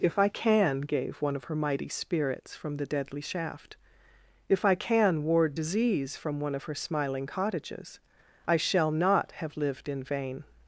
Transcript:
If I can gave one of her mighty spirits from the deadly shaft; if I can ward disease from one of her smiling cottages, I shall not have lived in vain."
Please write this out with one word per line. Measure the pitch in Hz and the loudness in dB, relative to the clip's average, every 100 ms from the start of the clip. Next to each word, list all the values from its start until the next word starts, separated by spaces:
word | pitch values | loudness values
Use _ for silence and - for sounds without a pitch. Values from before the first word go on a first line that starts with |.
If | 175 - | 2 2
I | 202 | 0
can | - 233 214 170 135 | 2 2 4 4 0
gave | 143 139 131 - | -2 -2 -2 -4
one | 143 | -2
of | 139 | -2
her | - | -4
mighty | 156 151 143 143 | -2 -2 -2 -4
spirits | - - 165 139 127 - | -8 -4 -2 0 -4 -10
from | - 151 147 | -10 -8 -6
the | 139 | -4
deadly | 147 139 147 | -4 -4 -8
shaft; | - 175 165 - - - _ _ _ _ _ _ _ | -6 -6 -6 -8 -16 -20 _ _ _ _ _ _ _
if | 190 | 4
I | 202 | 4
can | 185 - 226 208 160 | 2 2 4 4 2
ward | 151 165 160 | 2 4 4
disease | 147 156 202 240 175 135 | 0 -2 0 2 2 -2
from | - 160 147 | -6 -4 -2
one | 147 | -2
of | 139 | -2
her | - | -4
smiling | 147 - 156 143 135 139 | -8 -4 -2 0 -2 -4
cottages, | - 202 180 - - - - _ _ _ _ - | -2 -2 -2 -6 -12 -12 -18 _ _ _ _ 0
I | |
shall | 170 - 185 156 | 2 4 2 4
not | 156 180 202 - | 4 4 4 2
have | - 156 - | -8 -8 -2
lived | 143 131 - | -2 -2 -4
in | 139 | -6
vain." | 131 139 135 135 - - | -2 -4 -2 -8 -12 -20